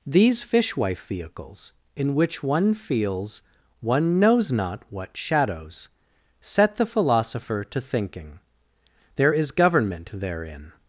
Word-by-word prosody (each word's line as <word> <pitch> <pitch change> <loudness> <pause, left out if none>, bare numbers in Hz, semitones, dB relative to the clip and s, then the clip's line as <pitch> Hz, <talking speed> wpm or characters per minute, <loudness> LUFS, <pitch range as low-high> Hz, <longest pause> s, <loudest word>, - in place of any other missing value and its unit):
These 225 - +5
fishwife 140 - 0
vehicles, 85 -4 -10 0.2
in 140 0 -1
which 165 +2 +1
one 160 +10 +2
feels 105 - -4 0.4
one 150 +10 +2
knows 225 +2 +5
not 95 -7 -3
what 95 -1 -11
shadows, 80 +1 -2 0.5
set 210 +1 +3
the 235 - +2
philosopher 115 - 0
to 135 - -5
thinking. 95 - -6 0.8
There 145 +3 +4
is 150 -3 +1
government 110 - +2
therein. 80 -6 -8
125 Hz, 115 wpm, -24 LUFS, -, 0.8 s, These